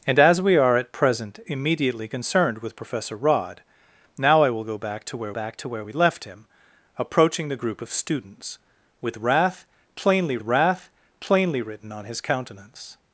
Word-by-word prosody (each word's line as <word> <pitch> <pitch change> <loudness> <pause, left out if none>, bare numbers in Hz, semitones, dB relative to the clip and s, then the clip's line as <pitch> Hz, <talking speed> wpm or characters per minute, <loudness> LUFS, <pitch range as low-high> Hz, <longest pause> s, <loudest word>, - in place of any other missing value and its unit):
And 135 - +1
as 170 +5 +8
we 190 -2 +5
are 125 -2 +5
at 120 0 -3
present 115 -7 0
immediately 135 -6 -1
concerned 120 - 0
with 115 -1 -10
Professor - - -7
Rodd, - - 0 0.6
now 150 +3 +6
I 140 - +4
will 110 -2 -4
go 110 -1 -7
back 105 0 -8
to 130 - -7
where 110 -3 -8
back 110 +1 -7
to 135 - -8
where 110 -3 -7
we 105 - -13
left 170 +2 +2
him 105 +2 -18 0.5
approaching 160 -1 +2
the 135 - -3
group 115 -5 -6
of - - -10
students, - - -5 0.4
with 115 -1 -5
wrath 160 +11 +1 0.3
plainly 185 -9 +1
wrath 155 +11 +1 0.3
plainly 185 -10 +2
written 110 -1 -11
on 105 -1 -12
his 115 +1 -7
countenance. 105 -6 -7
125 Hz, 175 wpm, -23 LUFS, 110-160 Hz, 0.6 s, as